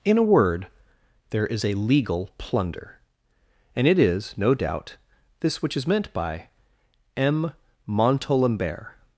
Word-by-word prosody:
In 210 Hz, +2 st, +5 dB
a 230 Hz, -, +6 dB
word, 95 Hz, -, +4 dB, 0.6 s
there 105 Hz, -1 st, 0 dB
is 110 Hz, -1 st, -4 dB
a 100 Hz, -1 st, 0 dB
legal 105 Hz, -4 st, +1 dB
plunder, 95 Hz, -9 st, -5 dB, 0.8 s
and 125 Hz, -, +1 dB
it 180 Hz, +4 st, +6 dB
is, 95 Hz, +4 st, +2 dB
no 115 Hz, +7 st, +3 dB
doubt, -, -, -5 dB, 0.5 s
this 160 Hz, -2 st, -1 dB
which 155 Hz, -, -2 dB
is 140 Hz, 0 st, -3 dB
meant 205 Hz, +3 st, 0 dB
by 80 Hz, 0 st, -5 dB, 0.7 s
M. 150 Hz, +5 st, +1 dB, 0.4 s
Montalembert. 125 Hz, +2 st, 0 dB
125 Hz, 130 wpm, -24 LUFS, 100-150 Hz, 0.8 s, a